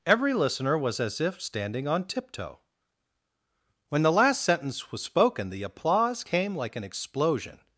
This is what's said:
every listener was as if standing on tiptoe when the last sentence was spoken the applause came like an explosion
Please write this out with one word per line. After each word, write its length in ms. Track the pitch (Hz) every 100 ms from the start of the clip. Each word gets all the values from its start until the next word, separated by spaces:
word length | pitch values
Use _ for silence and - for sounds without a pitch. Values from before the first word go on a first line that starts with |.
every 300 | - 226 277
listener 460 | 247 135 - 131 156
was 200 | 131 110
as 220 | 113 -
if 180 | 165 185
standing 480 | - 110 104 117 143
on 180 | 170
tiptoe 520 | 185 254 226 - 82 65 _ _ _ _ _ _ _ _ _ _ _ _ _
when 120 | 147
the 100 | 156
last 300 | 175 262 262
sentence 500 | - 170 139 - -
was 120 | 107
spoken 460 | - 170 240 233 95
the 120 | 95
applause 640 | 98 - 160 196 233 240
came 340 | - 175 202
like 220 | 180 117 120
an 80 |
explosion 760 | 98 - - 135 160 127 - - _